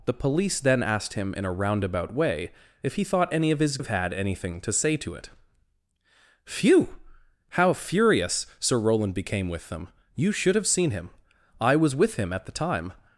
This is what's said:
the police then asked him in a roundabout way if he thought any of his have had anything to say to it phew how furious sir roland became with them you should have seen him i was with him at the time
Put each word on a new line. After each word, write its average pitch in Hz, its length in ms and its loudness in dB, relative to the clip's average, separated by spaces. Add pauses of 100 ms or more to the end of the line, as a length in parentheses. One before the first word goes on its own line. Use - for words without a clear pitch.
the 123 80 0
police 160 460 0
then 131 220 2
asked 107 320 -2
him 98 220 -4
in 98 100 -4
a 92 80 -2
roundabout 95 580 0
way 110 400 -2 (300)
if 139 140 -4
he 202 80 0
thought 180 280 0
any 160 200 2
of 147 80 0
his 147 180 0
have 139 100 -8
had 90 260 -2
anything 92 500 -4
to 110 100 -4
say 156 240 0
to 87 180 -8
it - 160 -16 (1160)
phew - 520 4 (520)
how 180 240 4
furious 170 720 2 (120)
sir - 200 0
roland 110 360 2
became 95 340 -2
with 85 200 -8
them 85 200 -10 (280)
you 185 160 0
should 190 240 2
have 208 100 0
seen 175 240 2
him 87 200 -8 (500)
i 127 160 4
was 156 180 2
with 185 220 2
him 90 160 -2
at 95 140 -6
the - 60 -14
time 101 400 -4 (260)